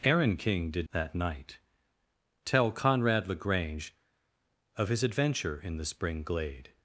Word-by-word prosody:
Aaron 140 - +5
King 85 -5 -1
did 85 -1 -4
that 80 0 -3
night, 85 -6 -5 0.9
tell 125 -4 +5
Conrad 115 -4 +3
Lagrange 85 -5 -2 0.8
of - - 0
his 120 0 +1
adventure 125 - +1
in 80 -1 -7
the 80 - -6
spring 80 0 -3
glade. 75 -6 -5
90 Hz, 130 wpm, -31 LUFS, 80-115 Hz, 0.9 s, Aaron